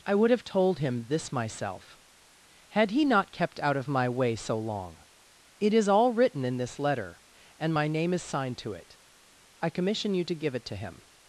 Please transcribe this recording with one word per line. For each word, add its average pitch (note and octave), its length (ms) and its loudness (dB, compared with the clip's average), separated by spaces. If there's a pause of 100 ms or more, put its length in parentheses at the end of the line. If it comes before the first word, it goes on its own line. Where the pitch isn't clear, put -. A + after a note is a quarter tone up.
I G3+ 100 0
would A3 160 6
have B3 120 2
told F#3 360 2
him B2 260 -2
this D3 260 -4
myself A2 640 -6 (720)
had G#3 220 2
he D4 140 2
not G#3+ 260 4
kept - 280 -4
out C#3+ 180 2
of C3+ 100 -4
my C3 200 0
way B2 280 0
so A2 220 -4
long; G2+ 460 -8 (560)
it G#3 140 2
is A3 160 4
all A3+ 240 6
written G#3+ 320 2
in B2+ 120 -2
this B2 220 -6
letter, B2 420 -2 (380)
and D#3+ 160 0
my D3+ 140 2
name E3 260 0
is F3 80 -2
signed C3 360 -4
to A2+ 140 -10
it. - 260 -16 (640)
I E3 100 -2
commission G3 440 -2
you F3+ 100 0
to F3 100 -4
give D3+ 200 -4
it B2 120 -6
to A2 100 -10
him.' F#2+ 260 -10 (260)